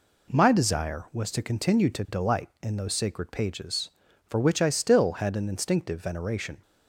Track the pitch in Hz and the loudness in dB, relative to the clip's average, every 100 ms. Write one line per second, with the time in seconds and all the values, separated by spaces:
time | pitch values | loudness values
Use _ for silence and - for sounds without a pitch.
0 | _ _ _ 135 214 214 117 80 78 76 | _ _ _ 4 6 6 2 0 -2 -6
1 | - 117 110 - - 117 - 226 165 - | -8 -6 -4 -4 -4 -2 2 4 2 0
2 | 101 95 95 117 - _ 110 104 95 - | -4 -2 0 0 -2 _ -6 -4 -4 -2
3 | 107 - - - 104 - 82 - - _ | -4 -4 -8 -4 -4 -4 -6 -6 -6 _
4 | _ _ _ 113 139 165 160 - - 240 | _ _ _ 0 2 2 0 0 4 4
5 | 101 - 101 101 101 95 - 185 - 85 | 4 0 -2 -2 -4 -4 -2 -2 -2 -6
6 | 92 85 90 110 - 76 _ _ | -6 -6 -4 -4 -6 -12 _ _